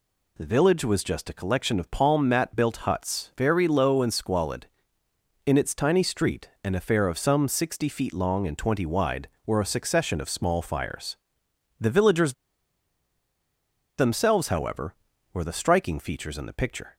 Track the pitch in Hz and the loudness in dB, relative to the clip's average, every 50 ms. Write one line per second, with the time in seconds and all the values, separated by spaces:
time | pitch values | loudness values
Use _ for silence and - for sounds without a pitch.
0 | _ _ _ _ _ _ _ - 82 76 107 131 170 196 180 156 - 117 101 92 | _ _ _ _ _ _ _ -12 -6 0 2 4 6 6 4 4 2 0 0 0
1 | - - 85 82 - - 82 - 90 92 120 - - - 117 95 85 _ - - | 0 -2 -4 -4 -6 -10 -12 -8 -2 -2 -2 -2 0 -2 -2 -2 -2 _ -2 2
2 | 135 147 156 151 143 123 123 123 127 - - - 117 117 - - - 104 87 - | 2 4 4 4 4 2 2 2 0 0 0 0 0 0 0 -2 -2 -2 -2 -2
3 | - - - - - - _ - 127 143 165 180 180 170 151 139 131 135 135 135 | -4 -8 -8 -8 -8 -12 _ -2 0 2 2 2 2 2 4 4 4 4 4 4
4 | 127 117 - - - - 92 87 80 73 64 65 - _ _ _ _ _ _ _ | 2 0 -2 -4 -4 -2 -2 0 0 -2 -6 -10 -12 _ _ _ _ _ _ _
5 | _ _ _ _ _ _ _ _ _ 143 135 143 131 - - - 143 143 170 185 | _ _ _ _ _ _ _ _ _ 4 4 4 4 0 -4 -2 0 2 2 2
6 | 180 - - - 170 117 73 - - - _ _ - 98 92 90 - - 117 107 | 2 0 -2 0 0 0 0 -4 -12 -20 _ _ -4 -4 -4 -4 0 0 2 2
7 | 101 90 82 - - 143 143 147 147 127 - - 170 160 - - 156 143 - - | 2 0 0 -2 0 0 2 2 2 0 -2 -4 -4 -6 -4 -6 -6 -6 -4 -4
8 | 135 - - 90 92 92 95 98 101 82 73 - - 113 110 98 90 76 82 95 | -6 -4 -2 -2 0 0 0 0 -2 -2 -4 -2 -2 -2 0 0 -2 -2 0 0
9 | 90 67 64 67 69 - _ _ _ - 110 107 101 - - 123 - - - 165 | 0 0 -2 -6 -10 -14 _ _ _ -2 0 0 0 -2 -4 -4 -4 0 0 0
10 | 156 - - 76 67 - - - 90 87 85 87 - - - 71 64 50 - - | 0 0 -4 -4 -4 -6 -6 -4 -2 -2 -2 -2 -4 -4 -6 -6 -6 -6 -8 -12
11 | - - - _ _ _ _ _ _ _ _ _ _ _ _ _ 113 110 120 196 | -12 -14 -14 _ _ _ _ _ _ _ _ _ _ _ _ _ -2 2 2 6
12 | 214 214 180 165 170 143 131 _ _ _ _ _ _ _ _ _ _ _ _ _ | 6 6 6 4 2 0 0 _ _ _ _ _ _ _ _ _ _ _ _ _
13 | _ _ _ _ _ _ _ _ _ _ _ _ _ _ _ _ _ _ _ - | _ _ _ _ _ _ _ _ _ _ _ _ _ _ _ _ _ _ _ 2
14 | 139 120 110 - - 208 220 190 - - 95 80 67 55 - - 67 87 _ _ | 2 2 2 2 2 2 2 2 2 0 -2 -2 -2 -4 -6 -6 -8 -8 _ _
15 | _ _ _ _ _ _ _ 90 80 80 - - - - 170 190 - - 78 73 | _ _ _ _ _ _ _ -6 -4 -4 -6 -2 2 4 4 4 2 -2 -6 -6
16 | - - 80 - - 78 73 76 67 53 - - 127 123 - - - - _ | -6 -8 -8 -8 -8 -10 -10 -10 -10 -10 -6 -4 -6 -4 -6 -12 -16 -16 _